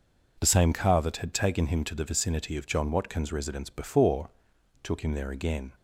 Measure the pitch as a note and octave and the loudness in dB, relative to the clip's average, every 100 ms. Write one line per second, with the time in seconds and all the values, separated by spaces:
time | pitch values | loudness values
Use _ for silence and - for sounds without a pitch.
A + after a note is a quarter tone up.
0 | _ _ _ - - F#2 E2+ - G2+ F2 | _ _ _ -2 2 6 6 4 4 4
1 | D#2 - E2 - G2+ F2 D#2+ E2 D2+ D#2 | 2 -4 -6 -2 0 2 2 0 -2 -4
2 | D2+ D#2+ - D#2+ - D2+ - D#2+ D2+ E2 | -4 -2 0 -2 -2 -8 -2 -2 0 0
3 | - E2+ D2+ D#2 C#2+ C2+ C#2+ - - C#3+ | -2 -4 -4 -4 -6 -8 -10 -10 0 4
4 | A2 C2+ - _ _ _ _ _ - E2+ | 4 2 -6 _ _ _ _ _ -6 -4
5 | D#2+ C#2+ C#2 C2+ E2 D#2 C2 - | -2 -4 -6 -4 -2 -2 -6 -14